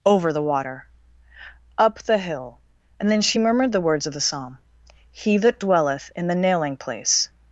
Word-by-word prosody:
Over 190 -5 +3
the 150 - -2
water. 135 - -4 0.9
Up 220 0 +3
the 220 -2 +2
hill." 155 -10 -8 0.4
And 205 - +1
then 215 0 +3
she 220 +3 +3
murmured 230 +2 +2
the 195 -2 +1
words 155 -2 0
of 155 - -7
the 145 -1 -4
psalm: 130 -3 -3 0.5
"He 210 -1 0
that 240 +3 +3
dwelleth 155 -8 0
in 175 0 -5
the 175 - 0
nailing 175 -7 0
place." - - +1
175 Hz, 175 wpm, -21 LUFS, 145-210 Hz, 0.9 s, Over